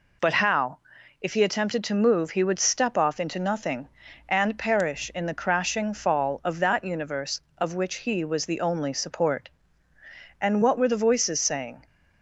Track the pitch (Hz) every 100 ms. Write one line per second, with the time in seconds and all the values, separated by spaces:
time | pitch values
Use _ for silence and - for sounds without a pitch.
0 | _ _ 165 - 208 160 127 - _ -
1 | - _ - 220 202 214 208 233 - 202
2 | 226 190 160 190 190 185 - - 254 196
3 | 151 156 170 185 185 214 170 123 135 _
4 | - - - 190 202 214 220 220 165 143
5 | - 185 170 160 - 175 185 220 214 208
6 | 185 147 139 139 180 165 180 233 190 165
7 | 151 139 139 - _ _ 170 180 185 -
8 | 240 196 156 156 151 165 170 170 143 135
9 | 165 - 165 135 - _ _ _ _ _
10 | - - - _ 202 208 233 240 254 226
11 | 226 240 - 156 - 143 123 127 - _
12 | _ _